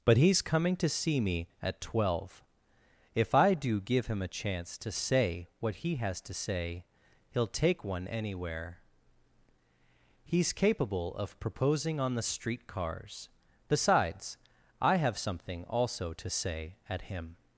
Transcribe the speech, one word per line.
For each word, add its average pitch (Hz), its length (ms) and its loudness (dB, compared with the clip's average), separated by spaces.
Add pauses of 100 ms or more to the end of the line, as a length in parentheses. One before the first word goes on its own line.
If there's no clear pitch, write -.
But 117 120 8
he's 180 240 6
coming 170 360 0
to 160 120 2
see 147 300 0
me 87 280 2 (140)
at - 200 -6
twelve. 95 640 -2 (680)
If 113 220 2
I 180 180 8
do 131 280 0
give 117 260 0
him 104 140 -2
a 92 60 -2
chance 90 520 -4
to - 120 -6
say 90 560 0 (120)
what 110 160 -2
he 170 200 -4
has 107 260 -4
to - 120 -12
say, 87 520 -4 (480)
he'll 120 140 2
take 175 360 0
one 92 240 -4
anywhere. 87 720 -6 (1400)
He's 170 300 0
capable 101 640 0
of - 220 -6
proposing 147 600 -2
on 131 160 0
the 117 60 0
street - 440 -6
cars. - 640 -8 (380)
Besides, 143 680 2 (440)
I 156 140 4
have 139 220 2
something 87 480 -6
also 92 480 -2
to - 180 -8
say 80 460 -4 (140)
at 92 140 -4
him." 85 340 -8 (220)